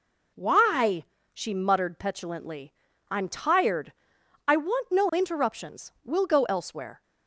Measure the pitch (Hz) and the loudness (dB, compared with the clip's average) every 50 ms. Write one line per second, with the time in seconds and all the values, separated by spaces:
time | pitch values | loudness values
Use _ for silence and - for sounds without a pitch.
0 | _ _ _ _ _ _ _ - 180 208 277 392 453 440 339 269 233 214 190 170 | _ _ _ _ _ _ _ -6 -2 4 6 6 6 6 4 2 2 2 0 -2
1 | - _ _ _ _ _ _ - - 226 202 185 190 196 196 185 185 175 175 _ | -6 _ _ _ _ _ _ -8 -6 -4 -2 0 2 2 2 2 2 -4 -4 _
2 | - 202 185 - - 170 170 165 - 165 160 147 135 143 _ _ _ _ _ _ | -6 -6 -6 -6 -8 -8 -8 -8 -8 -10 -12 -12 -12 -16 _ _ _ _ _ _
3 | _ _ - 202 190 180 - - - 294 339 381 349 220 180 160 135 - - _ | _ _ -4 -4 -4 -4 -6 -4 0 2 2 4 4 2 0 -2 -6 -8 -18 _
4 | _ _ _ _ _ _ _ _ _ - 294 320 294 349 453 539 494 _ 370 381 | _ _ _ _ _ _ _ _ _ 2 2 2 2 -2 -4 -4 -2 _ 2 2
5 | 403 370 311 349 381 - 339 294 269 220 - - - 151 - - - - _ _ | 2 2 2 0 -2 -2 0 0 -2 -2 -2 -6 -14 -14 -14 -16 -20 -20 _ _
6 | _ 220 294 381 392 311 311 285 254 - 196 180 - - - 156 127 113 117 _ | _ -4 -2 -2 0 4 2 2 2 2 -2 -4 -4 -8 -10 -10 -10 -10 -14 _
7 | _ _ _ _ _ | _ _ _ _ _